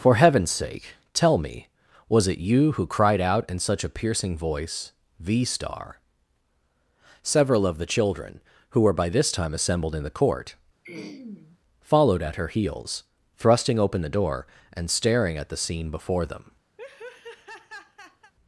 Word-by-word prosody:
For 125 -1 +7
Heaven's 165 - +6
sake, - - -5 0.2
tell - - +5
me, - - -9 0.4
was 110 -3 +5
it 95 - -2
you 125 - +4
who 135 - -3
cried 105 -2 +3
out 95 +6 +1
in 90 0 -7
such - - -1
a - - -5
piercing 110 -5 -3
voice 80 0 -6 0.3
V 110 +9 0
star - - -6 1.2
Several 135 -10 +3
of 85 -3 -4
the 85 - -6
children, 100 +1 -2 0.3
who - - +2
were 105 -2 +5
by 90 -1 -1
this - - +2
time 80 -2 -4
assembled 80 -1 -1
in 80 - -5
the 75 - -10
court, - - 0 1.2
followed 145 - +4
at 75 +1 -6
her 85 - -4
heels, 105 +3 -4 0.3
thrusting 115 0 +4
open 100 -2 0
the 75 - -6
door, 100 -2 -2 0.3
and 85 -1 -8
staring 115 -4 +2
at 70 - -9
the - - -10
scene 80 -2 -4
before 85 +2 -3
them. - - -15
95 Hz, 150 wpm, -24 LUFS, 80-115 Hz, 1.2 s, For